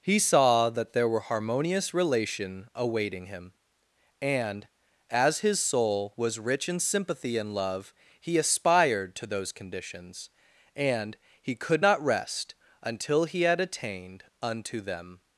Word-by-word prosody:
He 195 +3 +3
saw 125 - +6
that 115 0 -5
there 120 -1 +3
were 115 -1 +1
harmonious 130 - -2
relation 105 - -1
awaiting 105 -6 -3
him; 90 -2 -14 0.7
and 120 -7 -2 0.4
as 155 - +3
his 210 -3 +2
soul 100 -3 +1
was 115 -1 -2
rich 130 +8 -1
in 175 0 -3
sympathy 170 - -1
and 105 -2 -5
love, 95 -1 -4 0.3
he 170 0 -1
aspired 155 - +4
to - - -9
those 95 -2 -4
conditions, 90 -1 -12 0.5
and 120 -7 -1 0.2
he 130 - -5
could 160 - 0
not 200 -5 +5
rest 145 - -2 0.3
until 145 +8 0
he 175 +2 -2
had 170 +1 +4
attained 95 - -6 0.2
unto 115 -1 -5
them. 90 -2 -10
115 Hz, 135 wpm, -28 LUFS, 100-160 Hz, 0.7 s, saw